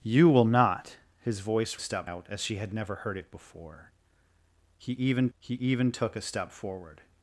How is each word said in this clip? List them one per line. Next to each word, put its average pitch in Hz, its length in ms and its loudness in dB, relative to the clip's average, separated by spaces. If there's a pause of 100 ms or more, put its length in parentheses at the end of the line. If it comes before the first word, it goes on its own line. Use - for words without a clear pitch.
"You 135 280 6
will 123 140 8
not!" 113 520 2 (220)
his 107 220 -4
voice 110 380 -2
step 87 300 -6
out 87 240 -12
as 101 140 -8
she 113 140 -4
had 98 160 -8
never 104 240 -6
heard 98 200 -6
it 90 140 -12
before. 80 600 -20 (840)
He - 180 -8
even 127 440 2
he - 180 -8
even 127 340 2
took 113 260 -4
a 104 60 -6
step 92 300 -8
forward. 92 500 -12 (200)